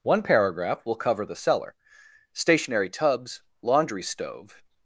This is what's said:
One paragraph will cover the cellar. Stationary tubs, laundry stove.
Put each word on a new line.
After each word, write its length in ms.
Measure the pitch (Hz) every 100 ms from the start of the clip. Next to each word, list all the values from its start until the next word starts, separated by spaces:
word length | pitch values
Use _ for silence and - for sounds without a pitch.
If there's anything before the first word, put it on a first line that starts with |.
One 200 | 120 196
paragraph 600 | 202 127 98 85 90 131
will 120 | 117
cover 320 | 113 127 104 104
the 80 |
cellar. 400 | - - 117 - _ _ - - _ _
Stationary 560 | - - 160 - 113 92
tubs, 540 | - 151 123 123 - _ _
laundry 420 | 117 139 156 101
stove. 600 | - - 76 62 101 - _ _